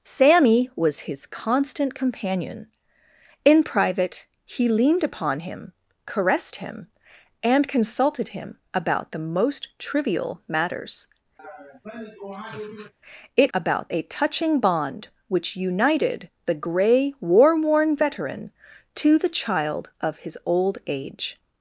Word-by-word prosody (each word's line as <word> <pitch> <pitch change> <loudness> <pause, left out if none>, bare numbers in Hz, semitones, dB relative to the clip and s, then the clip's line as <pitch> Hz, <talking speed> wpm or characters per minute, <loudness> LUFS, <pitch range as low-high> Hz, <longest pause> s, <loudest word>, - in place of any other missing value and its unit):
"Sammy" 265 -5 +6
was 160 -3 0
his 140 -2 -7
constant 270 +3 -1
companion; 220 -3 -5 0.7
in 310 +2 +8
private 185 -7 -1 0.2
he 245 -2 -1
leaned 265 +10 +3
upon 300 - -2
him, - - -12 0.3
caressed - - 0
him, - - -12 0.6
and 270 +5 +4
consulted 255 0 0
him 210 +2 -12 0.2
about 185 -3 -2
the 165 - -7
most 180 - -2
trivial - - -3
matters. - - -3 2.3
It - - +5
about - - -2
a - - -1
touching 300 +1 0
bond 175 - -1 0.2
which 180 -3 -1
united 260 - 0 0.2
the 170 - +1
gray, 210 - +2
war 230 - +7
worn 310 -1 +3
veteran 290 -1 -3 0.4
to 305 +1 +5
the 360 - 0
child 160 - -2
of 155 -1 -4
his 165 - -9
old 185 +3 +1
age. 135 -1 -5
235 Hz, 110 wpm, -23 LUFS, 185-295 Hz, 2.3 s, in